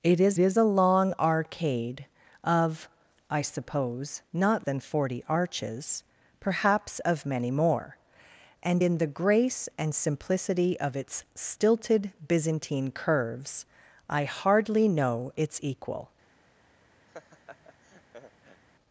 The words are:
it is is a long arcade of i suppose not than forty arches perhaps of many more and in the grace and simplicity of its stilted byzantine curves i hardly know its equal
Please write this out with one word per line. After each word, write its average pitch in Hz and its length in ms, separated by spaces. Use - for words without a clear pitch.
it 170 160
is 190 200
is 185 220
a 226 60
long 190 540
arcade 139 840
of 165 440
i 151 100
suppose 135 800
not 196 320
than 139 180
forty 131 500
arches 151 760
perhaps 202 600
of 170 260
many 123 240
more 143 460
and 180 220
in 175 160
the 160 100
grace 208 720
and 151 180
simplicity 180 840
of 143 160
its - 260
stilted 220 760
byzantine 151 640
curves 127 720
i 147 160
hardly 214 640
know 127 480
its - 260
equal - 480